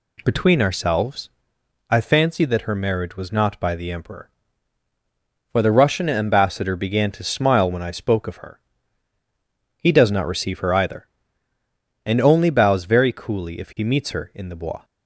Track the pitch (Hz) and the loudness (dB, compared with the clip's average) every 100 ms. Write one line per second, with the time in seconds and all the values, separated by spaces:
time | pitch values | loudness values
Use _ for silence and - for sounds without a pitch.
0 | _ - - - 185 170 101 - 87 82 | _ -4 -4 0 2 2 0 -2 -2 0
1 | 117 - - _ _ _ _ _ _ 117 | -2 -8 -20 _ _ _ _ _ _ -2
2 | - 151 165 - 147 117 - 101 98 92 | 2 2 2 0 -2 0 -2 -4 -2 -4
3 | 87 - 92 110 104 - 90 87 87 85 | -6 -8 -4 0 -2 -2 -4 -4 -8 -10
4 | - 98 - _ _ _ _ _ _ _ | -12 -18 -18 _ _ _ _ _ _ _
5 | _ _ _ _ _ 120 110 113 143 - | _ _ _ _ _ 0 4 4 4 2
6 | 175 113 107 101 98 - 95 90 92 104 | -2 -2 2 2 2 -2 -6 -4 -2 -2
7 | 104 - 92 - 135 120 92 87 87 - | -2 -4 -10 -2 2 2 2 -2 -8 -8
8 | - 110 - - - - _ _ _ _ | -2 -2 -2 -14 -20 -20 _ _ _ _
9 | _ _ _ _ _ _ _ _ 170 147 | _ _ _ _ _ _ _ _ 2 6
10 | 113 101 80 87 - 92 90 92 92 - | 4 2 -4 -6 -6 -4 0 0 0 -6
11 | _ _ _ _ _ _ _ _ _ _ | _ _ _ _ _ _ _ _ _ _
12 | - 120 131 165 170 127 104 98 87 117 | -2 4 4 4 4 4 4 2 2 2
13 | 131 - - 101 85 85 87 - 107 139 | 2 -2 -8 -6 -6 -10 -10 -6 -2 -2
14 | - 82 - - 92 85 82 - _ _ | -4 -8 -10 -12 -12 -8 -8 -10 _ _